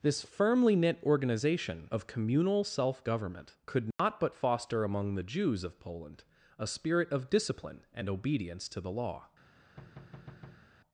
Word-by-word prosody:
This 145 -1 +1
firmly 225 +1 +5
knit 170 -2 +3
organization 135 - +1
of 115 -2 -3
communal 155 - +2
self 130 -11 -1
government 105 -7 -4
could 125 -4 -1
not 215 - 0
but 165 - +1
foster 120 -3 0
among 100 -1 -2
the 95 - -2
Jews 105 - -1
of 90 0 -9
Poland 85 -4 -13 0.3
a 110 - -5
spirit 160 +11 0
of 135 -2 -2
discipline 210 +1 -1
and 100 - -6
obedience 95 -3 -3
to - - -7
the 90 - -8
law. 120 +4 -6
120 Hz, 145 wpm, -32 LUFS, 100-165 Hz, 0.3 s, firmly